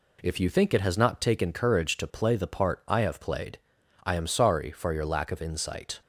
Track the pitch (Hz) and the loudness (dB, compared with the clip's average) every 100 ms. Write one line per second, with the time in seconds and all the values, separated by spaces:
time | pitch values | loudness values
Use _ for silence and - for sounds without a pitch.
0 | _ _ 90 - 90 185 202 110 95 90 | _ _ -4 0 2 4 4 2 2 2
1 | 117 - 120 113 90 - 120 101 80 - | 2 2 0 2 0 0 2 2 2 -4
2 | - - 110 113 87 - 95 - - 110 | -6 -2 0 2 -2 0 0 0 -2 0
3 | 101 - - 78 - - _ _ _ _ | 0 -2 -6 -6 -6 -14 _ _ _ _
4 | - 87 82 - 117 80 73 - 87 80 | -2 -2 0 4 4 4 -2 -6 -2 -2
5 | 76 78 73 92 82 80 - 80 - - | 0 -2 -2 -6 -6 -6 -6 -8 -10 -14